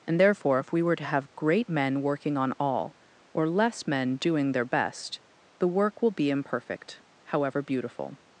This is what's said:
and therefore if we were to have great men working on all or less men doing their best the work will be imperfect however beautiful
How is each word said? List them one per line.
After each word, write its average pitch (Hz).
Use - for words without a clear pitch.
and 165
therefore 185
if 139
we 170
were 170
to 156
have 139
great 170
men 139
working 143
on 131
all 131
or 160
less 208
men 131
doing 147
their 123
best -
the 180
work 196
will 233
be 147
imperfect -
however 143
beautiful 139